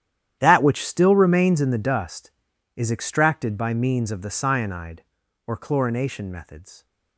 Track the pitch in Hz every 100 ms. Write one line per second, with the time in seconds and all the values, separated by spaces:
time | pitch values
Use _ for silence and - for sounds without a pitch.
0 | _ _ _ _ 139 170 139 - - -
1 | 180 196 180 180 185 165 135 120 120 123
2 | 87 - - _ _ _ _ - 113 113
3 | - - 156 151 120 104 117 117 127 127
4 | 110 101 101 - 135 135 107 87 82 85
5 | _ _ _ _ - 113 - 143 123 117
6 | 135 - 98 90 - 78 92 - _ _
7 | _